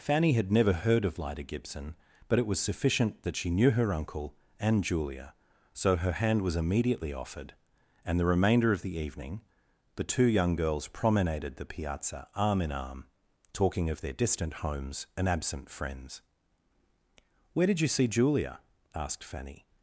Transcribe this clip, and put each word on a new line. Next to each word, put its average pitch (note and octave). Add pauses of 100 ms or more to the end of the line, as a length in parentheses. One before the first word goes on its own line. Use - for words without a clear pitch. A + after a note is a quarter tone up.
Fanny D#3
had G#2
never G#2
heard G#2+
of E2
Lida D2
Gibson, D2 (340)
but A2+
it A#2
was G2+
sufficient -
that F2
she -
knew A2
her A2+
uncle D#2 (240)
and G#2+
Julia, C#2 (400)
so F#2
her F2
hand A2
was F2+
immediately E2+
offered, C2+ (520)
and F2
the F2
remainder G#2
of F#2+
the F2+
evening D2+ (560)
the G2
two B2+
young F2+
girls D#2
promenaded E2
the D2
piazza C#2+
arm G2+
in D#2+
arm, C2 (440)
talking F2+
of D2+
their C#2
distant E2 (120)
homes C#2 (100)
and F#2+
absent E2
friends. C2 (1300)
"Where F3
did F#3+
you D3+
see C3
Julia?" A#2 (340)
asked D2+
Fanny C#2 (180)